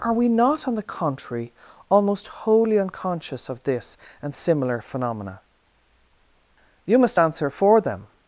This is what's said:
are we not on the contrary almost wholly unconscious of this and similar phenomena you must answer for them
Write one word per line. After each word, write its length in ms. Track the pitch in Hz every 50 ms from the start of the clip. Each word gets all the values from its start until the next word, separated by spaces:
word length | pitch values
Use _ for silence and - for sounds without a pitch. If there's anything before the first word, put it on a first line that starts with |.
are 120 | - 233 226
we 160 | 233 240 240
not 380 | 226 226 240 254 302 - -
on 80 | 262 233
the 80 | 214 -
contrary 680 | - - - 180 151 135 - - - 120 120 117 117 _ _ - - - - - _
almost 380 | 190 208 202 202 202 196 -
wholly 520 | - - - - 220 220 226 226 226 214 208
unconscious 720 | 196 185 - - - 185 175 165 - - 139 123 - -
of 140 | 127 113 _
this 340 | 143 131 120 - - - _ - - - _
and 120 | - 147 139
similar 480 | - - 175 160 147 131 127 123 113
phenomena 600 | 107 - - 131 127 120 113 107 101 98 92 92 _ _ _ _ _ _ _ _ _ _ _ _ _ _ _ _ _ _ _ _ _ _ _ _ _ _ _ _ _
you 120 | - 214
must 220 | 262 254 220 -
answer 320 | 180 165 160 151 - 156 139
for 320 | - - 190 202 220 220
them 280 | - 135 104 92 101 _ _ _ _